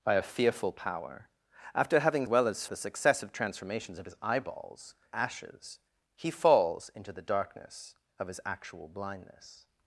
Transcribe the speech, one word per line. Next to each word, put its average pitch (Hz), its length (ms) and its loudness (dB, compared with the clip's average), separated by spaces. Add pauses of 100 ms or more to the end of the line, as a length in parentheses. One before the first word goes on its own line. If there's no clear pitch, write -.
By 107 120 4
a 95 80 4
fearful 113 480 2
power, 82 580 -8 (440)
after 147 260 4
having 147 280 4
well 120 180 6
as 104 220 -2
the 104 80 -6
successive 117 540 2
transformations 101 680 -6
of 92 60 -12
his 87 160 -14
eyeballs - 760 -6 (200)
ashes, - 640 -6 (360)
he 165 160 -4
falls 113 640 4
into 101 180 -12
the 90 80 -12
darkness - 760 -4 (240)
of 95 80 -6
his 92 180 -12
actual 87 420 -10
blindness. 98 760 -12 (220)